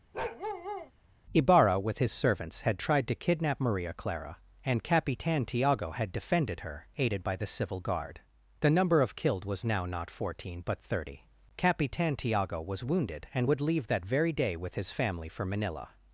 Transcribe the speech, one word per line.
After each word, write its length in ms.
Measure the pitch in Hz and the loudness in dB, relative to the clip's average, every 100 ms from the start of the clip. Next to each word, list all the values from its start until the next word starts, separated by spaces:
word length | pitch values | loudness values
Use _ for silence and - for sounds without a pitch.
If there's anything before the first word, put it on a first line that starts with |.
| _ - 480 233 415 381 359 403 311 _ _ _ - | _ -8 -6 -4 -6 -6 -6 -8 -10 _ _ _ -2
Ibarra 440 | 165 135 180 107 95 | 0 6 6 6 4
with 200 | 104 - | -2 -2
his 120 | 123 | 0
servants 520 | - 131 101 82 - | 2 2 2 -4 -2
had 160 | 120 98 | -2 0
tried 280 | - 147 120 | 2 0 2
to 60 | |
kidnap 460 | 110 - 165 160 135 | -2 0 0 0 0
Maria 320 | 131 98 87 | 0 0 -2
Clara, 460 | - 104 82 73 - - - | -4 -4 -4 -6 -14 -20 -8
and 180 | 135 120 | -2 -2
Capitan 640 | - 165 - 123 165 160 | 4 2 2 -2 0 0
Tiago 460 | 120 120 135 127 80 | 0 2 2 2 -2
had 200 | - 107 | -4 -4
defended 500 | 104 - 170 117 85 | -4 0 0 2 -4
her, 260 | 80 76 - - | -8 -10 -12 -2
aided 260 | 127 98 | 0 0
by 140 | 92 92 | -2 -2
the 80 | |
Civil 360 | 104 - 104 95 | -2 -2 -2 -2
Guard. 400 | 90 87 73 - _ _ _ _ | -2 -2 -4 -12 _ _ _ _
The 100 | 147 | 4
number 320 | 165 185 160 | 4 6 4
of 120 | 123 | 4
killed 300 | - 156 95 | 2 0 0
was 180 | 95 98 | -2 -2
now 220 | 113 104 | 0 0
not 240 | 90 90 85 | 0 -4 -6
fourteen 540 | - 98 82 98 87 | -4 -4 -4 -8 -6
but 180 | 87 101 | -4 -4
thirty. 480 | - 98 78 69 _ _ - - | -2 -2 -2 -12 _ _ -20 0
Capitan 580 | 180 170 143 - 165 139 | 2 2 -2 0 0 0
Tiago 460 | 120 107 95 85 | 2 2 0 -4
was 200 | 82 98 | -4 -4
wounded 440 | 123 180 110 76 - | 0 0 0 -6 -6
and 120 | 131 | 0
would 160 | 123 143 | 2 2
leave 280 | 147 165 113 | 2 0 0
that 180 | 107 | -2
very 280 | 92 131 165 | 0 0 2
day 220 | 151 117 | 0 -2
with 200 | 85 90 | -2 -4
his 160 | - 95 | -4 -4
family 380 | - 120 87 80 | -2 -2 -2 -6
for 180 | - 95 | -6 -2
Manila. 480 | 104 101 76 - - _ | -2 -2 -4 -10 -16 _